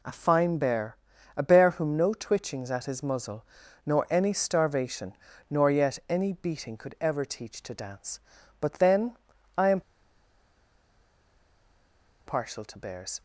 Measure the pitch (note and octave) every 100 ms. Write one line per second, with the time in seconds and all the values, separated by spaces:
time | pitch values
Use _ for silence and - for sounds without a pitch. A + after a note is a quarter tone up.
0 | - - - E3 F3 E3 C3+ A2+ G#2+ -
1 | _ _ - - C#3+ F3+ F3+ - D#3 D3+
2 | F3+ A3 - G3+ - C3+ B2 B2+ C#3 B2+
3 | C#3+ C3 A#2 G#2+ _ - - _ - D3
4 | - F3 G3 G3 - E3+ D#3 C#3+ B2 -
5 | F#2+ - - - _ C#3+ C#3+ C#3+ C#3+ -
6 | - F3 G3 F3+ F3 D#3 - A2 C3+ -
7 | D#3+ D3 C3+ - A#2 - - A2+ G#2 G2
8 | - - _ - - _ D3+ - F#3 G3
9 | A#3 - _ _ _ - F#3+ F#3+ - _
10 | _ _ _ _ _ _ _ _ _ _
11 | _ _ _ _ _ _ _ _ _ _
12 | _ _ - C3+ A2+ - G#2 F#2+ G2+ F2+
13 | F#2 -